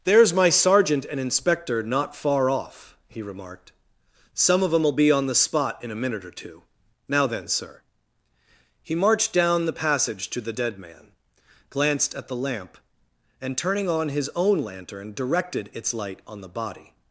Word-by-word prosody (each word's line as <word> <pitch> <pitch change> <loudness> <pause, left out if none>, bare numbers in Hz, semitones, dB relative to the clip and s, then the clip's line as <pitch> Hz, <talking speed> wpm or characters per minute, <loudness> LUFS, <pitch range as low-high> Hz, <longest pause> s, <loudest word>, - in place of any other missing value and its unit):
"There's 215 0 +7
my 185 -1 +5
sergeant 185 -6 +5
and 140 - -7
inspector 130 -2 0
not 135 +6 -2
far 140 -3 +1
off," 135 0 -6
he 115 - -11
remarked. 95 -3 -13 0.6
"Some 180 +1 +4
of 180 -3 -1
'em'll 155 -4 +2
be 150 0 +5
on 140 -2 +1
the 130 - -3
spot 145 +3 +3
in 120 - -8
a 110 +1 -8
minute 115 -7 -4
or 90 - -14
two. - - -15 0.4
Now 140 0 +2
then, 115 - -7
sir." - - -3 1.0
He 160 - -6
marched 220 +5 +2
down 170 -1 +2
the 160 - -1
passage 130 - -1
to 125 - -4
the 115 0 -7
dead 115 -3 -4
man, 85 -3 -19 0.6
glanced 145 0 +1
at - - -11
the 130 - -6
lamp, 120 -8 -6 0.6
and 130 0 -6
turning 195 +4 -1
on 160 -2 -1
his 145 -1 -3
own 195 +4 +2
lantern, 100 +1 -9
directed 135 - -3
its 115 +1 -3
light 100 -4 -8
on 105 -2 -13
the 95 - -14
body. 110 +1 -9
135 Hz, 175 wpm, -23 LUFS, 110-165 Hz, 1.0 s, There's